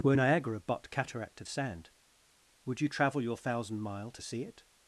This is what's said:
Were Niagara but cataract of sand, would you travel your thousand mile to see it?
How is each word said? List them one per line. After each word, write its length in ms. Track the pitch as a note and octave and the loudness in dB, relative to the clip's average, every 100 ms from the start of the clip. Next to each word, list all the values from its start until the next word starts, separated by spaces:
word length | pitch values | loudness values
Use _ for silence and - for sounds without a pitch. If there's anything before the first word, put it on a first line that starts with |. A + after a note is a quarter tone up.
Were 140 | C3+ | 6
Niagara 460 | C3+ C3 E3 B2+ G#2+ | 6 6 4 2 -4
but 300 | - A#2 - | -2 -4 -2
cataract 500 | - B2+ A#2 G#2+ - | -4 -4 -6 -8 -10
of 80 | G#2+ | -8
sand, 420 | - C3+ E2+ D#2+ _ _ _ _ _ _ _ - | -4 -4 -6 -14 _ _ _ _ _ _ _ -8
would 160 | B2 | -2
you 60 | C#3+ | -2
travel 340 | - C#3 C#3+ | 2 2 2
your 140 | A#2 A#2 | -2 -2
thousand 440 | C3+ A#2+ G#2 G#2+ | -2 -2 -2 -6
mile 300 | G#2 G2+ A2 | -4 -6 -10
to 120 | - | -12
see 220 | - A#2 | -8 -8
it? 220 | F#3 - _ _ | -8 -12 _ _